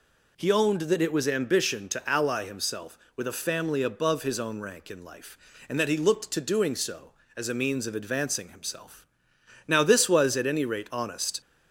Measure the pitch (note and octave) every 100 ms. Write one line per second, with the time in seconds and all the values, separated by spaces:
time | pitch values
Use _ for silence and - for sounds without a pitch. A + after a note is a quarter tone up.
0 | _ _ _ _ E3+ G3+ G#3+ G3 D#3 F3+
1 | D#3+ D3+ C3+ C3+ B2 F#3 - A2+ G2 -
2 | - C#3+ D3 A#2 G2 G2 - G2+ E2 -
3 | _ - B2 - - E3 E3 C#3+ B2 G#2
4 | D#3+ D#3 C3+ A#2 A2+ G#2+ G2+ F2 - F#2+
5 | F2 D#2+ - - - - - C3+ D3 D#3
6 | E3 G#3+ - - C3 G#3+ F3 A#2+ - E2
7 | D#2 _ _ - A#2 A#2+ C3+ C3+ A#2 G#2+
8 | G2+ C3 C#3+ - F2+ F#2+ - - - -
9 | _ _ _ _ _ - - D#3 D3+ B3
10 | - E3+ C#3 B2+ B2+ D3+ B2+ G#2+ G#2 A#2+
11 | A2+ E2+ - - _ _ _